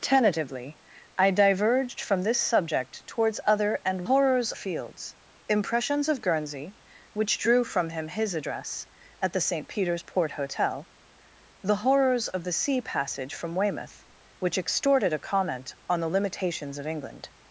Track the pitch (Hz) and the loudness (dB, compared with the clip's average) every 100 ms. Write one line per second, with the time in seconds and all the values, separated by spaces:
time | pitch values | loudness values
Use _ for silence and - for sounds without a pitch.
0 | - 269 226 165 139 131 127 - - - | 4 4 4 2 -4 -6 -10 -14 -20 -20
1 | - - 196 190 196 190 214 254 254 - | -10 2 4 6 4 6 4 2 0 -8
2 | - 185 190 240 - 226 165 147 127 - | -2 0 2 0 2 2 2 -2 -4 -12
3 | - - 220 220 - 208 208 220 190 185 | -8 0 0 0 0 2 2 0 -2 -4
4 | 185 269 269 254 233 - 196 160 117 - | 2 4 4 2 0 -6 -6 -6 -6 -12
5 | - - - - - 214 202 233 240 294 | -16 -16 -20 -20 0 0 2 -2 0 0
6 | 285 269 190 160 147 147 160 - - - | 0 0 2 0 -2 -8 -12 -14 -20 -20
7 | - 208 214 - 226 247 240 196 165 165 | -10 -2 -2 0 4 4 4 0 0 -4
8 | 156 175 220 170 143 123 - - - - | -4 -2 -2 -2 -4 -6 -8 -12 -14 -20
9 | - - 185 185 - 165 143 - 180 170 | -20 -4 -2 0 -2 -4 -4 -2 0 -2
10 | - 190 156 - 139 - 170 127 165 - | -2 0 0 -2 -6 -2 -2 -2 -10 -20
11 | - - - - - - 190 196 233 269 | -20 -20 -20 -20 -20 -6 0 2 4 4
12 | 262 247 - 180 170 170 - 262 - 156 | 4 2 -2 -4 -4 -2 0 -2 -2 -4
13 | 139 - 131 - 165 170 202 151 - - | -4 -4 -6 -6 -4 0 0 -2 -8 -16
14 | - - - - 180 190 - - 277 269 | -20 -20 -20 -4 -2 -2 -2 0 4 4
15 | 180 151 - 196 185 127 131 - - 170 | 4 0 0 0 0 -4 -8 -16 -2 0
16 | 165 185 202 - 180 160 143 143 143 160 | 2 0 0 -2 -4 -4 -8 -6 -6 -6
17 | 123 120 - - - | -8 -12 -16 -20 -20